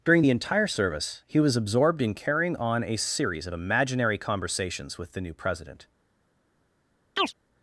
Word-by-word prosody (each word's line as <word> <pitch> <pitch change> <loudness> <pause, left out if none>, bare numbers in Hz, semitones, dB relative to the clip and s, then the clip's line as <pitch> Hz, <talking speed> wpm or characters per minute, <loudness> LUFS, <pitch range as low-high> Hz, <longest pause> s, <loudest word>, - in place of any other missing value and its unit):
During 165 0 +7
the 140 -3 +6
entire 205 - +2
service - - -2
he 155 - +3
was 145 -5 +4
absorbed 125 +9 +3
in 110 -5 0
carrying 165 - 0
on 115 0 -1
a 110 -1 -3
series 80 -3 -1
of 90 - -9
imaginary 115 +5 +1
conversations 90 -7 -4
with 85 0 -11
the 95 - -7
new 85 -3 -9
President. - - -7
115 Hz, 150 wpm, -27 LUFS, 95-145 Hz, -, During